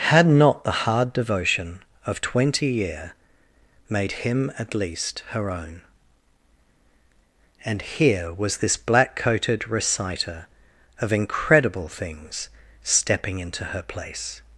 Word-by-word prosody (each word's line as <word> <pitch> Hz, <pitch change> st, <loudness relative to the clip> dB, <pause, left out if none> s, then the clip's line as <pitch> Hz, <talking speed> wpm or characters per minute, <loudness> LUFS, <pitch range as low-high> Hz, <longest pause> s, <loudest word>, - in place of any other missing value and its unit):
Had 165 Hz, +3 st, +8 dB
not 145 Hz, -2 st, +6 dB
the -, -, +1 dB
hard 120 Hz, +2 st, +1 dB
devotion 95 Hz, -6 st, 0 dB, 0.3 s
of -, -, -4 dB
twenty 140 Hz, +4 st, +1 dB
year 115 Hz, -7 st, -4 dB, 0.7 s
made 100 Hz, -2 st, -2 dB
him 130 Hz, +3 st, -2 dB
at 115 Hz, -, -7 dB
least 90 Hz, -6 st, -4 dB
her 105 Hz, -3 st, -4 dB
own? 85 Hz, -1 st, -10 dB, 1.8 s
And 105 Hz, -4 st, -4 dB
here 95 Hz, -, +1 dB
was 100 Hz, +2 st, -2 dB
this -, -, +2 dB
black -, -, +3 dB
coated -, -, 0 dB
reciter 80 Hz, -1 st, -2 dB, 0.5 s
of 110 Hz, -, -2 dB
incredible 105 Hz, -, +3 dB
things 80 Hz, -2 st, -9 dB, 0.3 s
stepping 95 Hz, -1 st, +2 dB
into 85 Hz, -1 st, -7 dB
her -, -, -6 dB
place. -, -, -9 dB
105 Hz, 115 wpm, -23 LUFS, 90-125 Hz, 1.8 s, Had